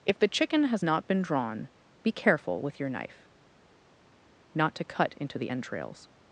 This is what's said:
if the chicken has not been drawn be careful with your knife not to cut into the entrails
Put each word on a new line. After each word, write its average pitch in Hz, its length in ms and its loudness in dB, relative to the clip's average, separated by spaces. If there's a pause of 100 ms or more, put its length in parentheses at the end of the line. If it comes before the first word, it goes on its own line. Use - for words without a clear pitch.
if 196 120 0
the 208 100 4
chicken 302 380 2
has 233 180 0
not 160 260 2
been 190 140 2
drawn 120 480 -2 (340)
be 226 100 2
careful 147 500 2
with - 180 -6
your 139 120 -4
knife - 380 -10 (1200)
not 156 220 2
to 165 100 -6
cut - 320 0
into 139 220 -8
the 131 120 -4
entrails 90 600 -8 (240)